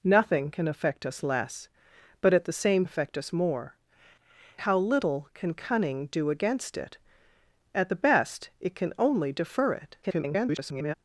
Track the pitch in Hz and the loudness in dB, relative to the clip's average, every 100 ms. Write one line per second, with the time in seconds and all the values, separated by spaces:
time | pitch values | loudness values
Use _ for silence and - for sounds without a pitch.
0 | 185 202 220 156 147 - 160 151 156 - | 6 6 6 0 0 -2 -4 0 -2 -2
1 | 131 - 143 131 113 - - _ _ - | -8 -6 -2 -2 -4 -10 -18 _ _ -20
2 | - _ 190 180 175 - 208 190 185 - | -20 _ 4 4 2 -2 2 2 0 -2
3 | 139 143 - 170 175 131 - _ _ _ | -4 -6 -6 -2 -2 -2 -8 _ _ _
4 | - _ _ - - - 208 190 202 277 | -20 _ _ -20 -20 -6 0 2 2 2
5 | 170 139 143 - 175 165 - 233 165 135 | 2 -2 -6 -6 -6 -6 -2 0 0 -2
6 | 139 165 147 151 202 254 - - 67 - | -4 -2 0 0 0 -2 -4 -8 -10 -14
7 | _ _ _ _ _ _ _ - 185 175 | _ _ _ _ _ _ _ -2 -2 2
8 | 285 214 - - - _ 180 - 180 - | 4 4 4 -6 -16 _ -8 -4 -6 2
9 | 262 247 139 139 165 - 262 - - - | 2 2 0 -2 -4 0 0 -2 -8 -8
10 | - 165 143 180 247 294 - 135 147 156 | -4 -2 0 0 0 -2 -4 -4 -4 -4